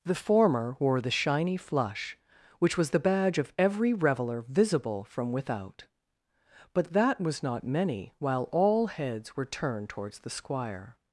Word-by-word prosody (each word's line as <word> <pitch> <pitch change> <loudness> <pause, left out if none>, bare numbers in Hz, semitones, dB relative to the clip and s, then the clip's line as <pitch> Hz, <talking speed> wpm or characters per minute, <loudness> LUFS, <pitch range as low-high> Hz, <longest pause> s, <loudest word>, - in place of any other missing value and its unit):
The 185 0 0
former 155 - +4
wore 135 -2 +3
the 125 0 -4
shiny 160 +8 +2
flush 130 - -3 0.4
which 170 0 +2
was 165 -6 +1
the 170 - +3
badge 190 -1 +2
of 145 -5 -1
every 205 +6 +3
reveller 125 - +1
visible 130 - +1
from 120 0 -5
without; 120 -7 -6 0.9
but 175 -1 0
that 220 +4 +3
was 160 -4 -2
not 120 -5 -4
many 140 - -2
while 130 -3 -1
all 210 +6 +4
heads 125 - -7
were 135 - -2
turned 120 -6 -5
towards 105 0 -9
the - - -12
squire. 115 -6 -7
140 Hz, 155 wpm, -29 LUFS, 120-185 Hz, 0.9 s, former